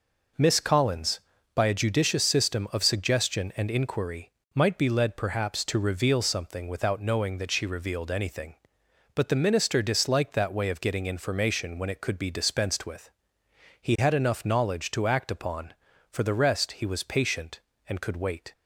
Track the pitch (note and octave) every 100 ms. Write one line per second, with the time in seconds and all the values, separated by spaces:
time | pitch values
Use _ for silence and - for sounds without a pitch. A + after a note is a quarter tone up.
0 | _ _ _ - D#3 D#3 - D3+ B2+ E2+
1 | E2 - _ _ _ - A2 G#2 A2+ A#2+
2 | D#3 B2+ - C#3+ - A2+ G2+ A2 - G#2+
3 | - B2+ - - F#2+ - G#2+ A#2+ C3 -
4 | F2+ E2+ - _ _ C3+ F3 F3+ C3 A#2
5 | A#2 - G#2 A2 G#2 - - A2 G2+ F#2
6 | B2+ C3 A2 G2+ E2+ F2+ F2 F2+ G#2+ G2+
7 | G#2+ A2+ G2+ F#2 F#2 - G2 F2+ F#2 F2
8 | E2 F#2 F#2+ - D#2 - _ _ _ _
9 | _ - C#3 C3+ F3+ A3 - C3+ A2 A2
10 | - C3 D3 - G2 G2+ G2+ F2 G#2+ F#2+
11 | F#2 F#2 - G2 A2 - F2 E2+ F#2+ F#2+
12 | - G2 F#2+ E2+ - - G#2 - - E2
13 | - _ _ _ _ _ - _ - A2+
14 | C#3 D3+ B2+ A2+ G#2+ A#2 A2+ F2 - -
15 | G#2 B2+ - F#2+ F2+ E2 E2+ - _ _
16 | _ - A2 G#2 C#3+ A#2 - - G#2+ F#2
17 | - C3+ B2+ - D#2+ - _ _ - G2
18 | - F2 F#2+ E2+ - _